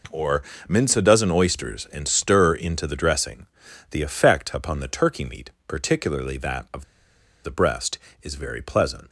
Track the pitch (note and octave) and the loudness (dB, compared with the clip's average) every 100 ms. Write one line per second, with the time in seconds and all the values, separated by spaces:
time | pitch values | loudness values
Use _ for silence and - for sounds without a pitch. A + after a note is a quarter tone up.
0 | - D#2 D2+ C#2+ - - - G2 C3 A2+ | -10 -6 0 0 -2 -18 0 2 4 4
1 | F#2+ G#2+ G2+ E2+ F2+ - B1 G1+ - D2 | 6 6 6 4 2 0 -8 -10 -12 -10
2 | D2 - - G2 E2+ E2 E2+ E2 D#2+ D2 | -2 -2 4 6 6 2 -2 -4 -6 -2
3 | E2 D2+ - - - _ - - _ D#2 | 0 0 -4 -10 -20 _ -20 -20 _ -6
4 | D2 - C#3 C#2 - C2+ - D2 C2+ - | -4 4 4 4 -2 -8 -6 -6 -6 0
5 | E3 - C2 B1 A#1+ _ - D2 - - | 0 0 -10 -10 -16 _ -12 -8 -2 -2
6 | - C#2 C2 C2 C#2+ C2 - - - _ | -2 -4 -6 -6 -6 -6 -10 -16 -16 _
7 | _ _ _ _ - C#2 E2+ A1+ - - | _ _ _ _ -12 0 2 2 -8 -8
8 | - _ - C#2+ C2 A#1 - A2 E2 - | -16 _ -14 -10 -10 -10 -2 0 0 -4
9 | - | -16